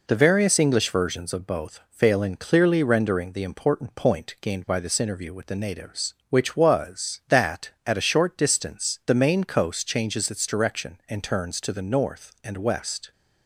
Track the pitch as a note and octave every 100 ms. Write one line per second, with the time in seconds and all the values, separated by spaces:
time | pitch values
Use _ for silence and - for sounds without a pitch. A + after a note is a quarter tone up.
0 | - A2 D3+ G3 G3+ - D3 A#2+ - F#2
1 | F2 F2 F2 F#2 F2+ E2 D#2 - _ -
2 | A2+ G2+ G2+ F#2 - E3 F3 E3+ C3+ A2+
3 | G#2+ F#2 F2+ F#2+ F#2+ - D3 D3 B2+ -
4 | C3 E2 - - A2 F#2+ F2+ F#2 F2 -
5 | A2+ F2+ E2+ F#2 - G2 G#2+ E2+ - -
6 | - _ _ C3 - - E3 G2+ C#2 F#2
7 | - - _ C3+ F2+ E2 - _ - G2
8 | - D3 F3 - C#3+ - D2+ - - -
9 | - B2 C#3 F#3 F#3+ - E2+ - - A#2+
10 | A2 A2 G2 G#2+ - G#2 A2 - - F2
11 | - G#2 - G2+ F2 - - G2+ F#2 C3+
12 | A#2 - - _ G#2 G2 A2+ G2 - -
13 | - _ _ _